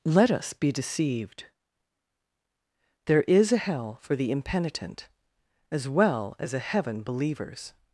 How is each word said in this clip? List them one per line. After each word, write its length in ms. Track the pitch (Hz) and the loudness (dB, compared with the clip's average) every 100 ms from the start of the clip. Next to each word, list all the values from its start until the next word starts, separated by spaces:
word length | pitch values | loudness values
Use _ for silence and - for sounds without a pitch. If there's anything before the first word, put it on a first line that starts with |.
Let 260 | 160 170 233 | 4 4 4
us 220 | 170 - | 2 -4
be 180 | - 147 | -2 -2
deceived. 720 | 135 - - 151 120 101 - - _ _ _ _ _ _ _ _ _ _ _ _ _ _ _ | -2 -6 -2 -2 -2 -6 -14 -20 _ _ _ _ _ _ _ _ _ _ _ _ _ _ _
There 160 | - 151 - | 2 4 6
is 240 | 185 214 | 6 6
a 60 | |
hell 420 | 233 - 143 113 110 | 2 0 -4 -6 -10
for 140 | - | -4
the 160 | 135 127 | -2 0
impenitent, 800 | 135 - 180 165 - - - - _ _ _ _ _ _ | -2 -2 -2 -2 -6 -12 -12 -20 _ _ _ _ _ _
as 180 | 151 131 | -6 -2
well 480 | 147 208 120 101 - | 2 2 2 -6 -8
as 140 | - | -6
a 60 | 127 | -6
heaven 440 | - 214 135 110 | -2 -2 -2 -6
believers. 720 | 110 123 151 143 95 - - _ _ | -6 -4 -4 -4 -10 -12 -18 _ _